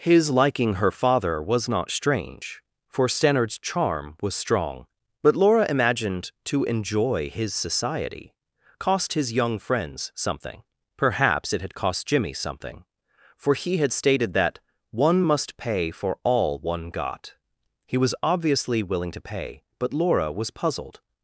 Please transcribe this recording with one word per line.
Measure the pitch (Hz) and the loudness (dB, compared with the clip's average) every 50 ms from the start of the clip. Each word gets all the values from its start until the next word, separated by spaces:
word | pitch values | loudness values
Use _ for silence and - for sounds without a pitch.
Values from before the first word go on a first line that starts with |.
His | - 170 170 170 160 151 | 6 6 6 6 6 6
liking | 131 123 135 143 - - 123 110 101 | 4 4 4 4 2 2 0 0 2
her | 101 107 95 | 2 2 0
father | - - - 127 127 123 95 85 82 78 | 2 4 2 4 4 4 2 0 -2 -2
was | 78 90 117 123 113 120 | 0 0 0 0 0 0
not | 113 92 - - | -2 -2 -2 -2
strange, | - - - 143 143 104 - - 64 - - - - - _ _ _ _ _ | -6 -2 0 0 0 0 -2 -6 -12 -14 -14 -14 -16 -16 _ _ _ _ _
for | _ - - 127 | _ 0 0 0
Stannard's | 123 - - - 147 143 131 117 107 - - | 0 2 2 2 4 4 2 0 0 -4 -10
charm | - - - 175 165 107 82 76 71 76 78 _ | -10 -6 -2 0 0 0 0 -2 -6 -10 -10 _
was | - 98 - | -6 -4 -4
strong, | - - - 120 98 82 73 67 64 64 _ _ _ _ _ _ _ | -6 0 0 0 0 0 -2 -6 -10 -14 _ _ _ _ _ _ _
but | - 151 147 | 2 2 4
Laura | 156 190 208 226 226 214 - | 6 4 6 6 4 2 2
imagined | 143 131 120 117 123 117 113 101 92 90 - - _ _ _ | 2 2 2 2 2 0 -2 -4 -4 -4 -6 -10 _ _ _
to | - - 139 - | -2 0 0 0
enjoy | - 117 113 101 90 107 107 110 131 117 85 76 71 | 0 0 -2 -2 0 0 0 0 0 0 -2 -4 -6
his | - - 113 104 - | -4 -6 -6 -4 -4
society | - - 82 - - 117 127 160 139 78 - - - - - _ _ _ _ _ _ _ _ _ _ | -6 -4 -4 -4 -2 -2 -2 -4 -4 -6 -6 -8 -12 -16 -20 _ _ _ _ _ _ _ _ _ _
cost | - 185 190 185 - - - | 0 0 0 0 0 -2 -2
his | 160 139 117 | -2 -2 0
young | 113 123 117 120 113 101 | 0 0 0 0 -2 -4
friends | - - 127 117 87 73 67 65 - - _ | -2 0 0 0 0 -4 -6 -10 -12 -12 _
something. | - - 104 80 73 - 64 - - _ _ _ _ _ _ _ | -6 -4 -4 -4 -4 -8 -12 -12 -12 _ _ _ _ _ _ _
Perhaps | - - 127 98 104 139 123 78 73 - - - | 0 0 0 2 2 2 2 2 0 -2 -4 -4
it | 90 | -4
had | 87 90 - | -4 -8 -8
cost | - - 95 90 - - | -2 -2 -2 -2 -2 -2
Jimmy | - 147 139 101 73 65 | 0 0 0 0 -2 -6
something, | - - 80 69 - - 62 - - 90 _ _ _ _ _ _ _ _ - _ | -6 -8 -8 -8 -8 -10 -12 -12 -14 -20 _ _ _ _ _ _ _ _ -20 _
for | _ - 143 139 | _ 0 0 0
he | - - 180 185 | 2 0 -2 0
had | 165 147 131 - | 2 0 0 -2
stated | - - 139 135 127 120 101 87 | 2 2 2 4 4 2 0 2
that | 98 90 82 _ - _ _ _ _ _ _ | 2 2 2 _ -6 _ _ _ _ _ _
one | - 110 135 160 175 185 | 0 2 4 4 4 4
must | 180 160 147 143 - - - - | 4 2 2 0 0 -8 -12 -10
pay | - 123 107 95 85 82 | -6 -4 -2 -2 -2 -2
for | 80 - - 95 - _ _ | -4 -4 -4 -4 -4 _ _
all | 120 127 120 92 76 73 71 | 0 2 2 2 0 -2 -4
one | 78 82 85 85 82 85 | -4 -4 -4 -4 -6 -8
got. | - 87 71 67 65 - - - - _ _ _ _ _ _ _ _ _ _ | -6 -6 -6 -6 -8 -10 -16 -20 -20 _ _ _ _ _ _ _ _ _ _
He | _ - 127 | _ 0 0
was | 127 120 - - | 2 0 0 -2
obviously | - 151 175 175 165 160 139 131 - - 120 113 | 0 0 0 0 2 0 0 0 0 -2 -2 -2
willing | 101 87 95 87 90 87 | 0 0 -2 -2 -2 -4
to | 78 82 | -6 -10
pay, | _ - 110 95 76 60 65 - _ _ _ _ | _ -8 -8 -8 -8 -8 -10 -14 _ _ _ _
but | 123 - | -4 -4
Laura | - 151 170 180 151 95 80 76 | -2 0 2 2 2 2 2 0
was | 78 95 113 - | -2 -4 -6 -6
puzzled. | _ - - 160 - - 69 - - - _ _ _ _ | _ -4 -2 -2 -2 -4 -10 -12 -16 -20 _ _ _ _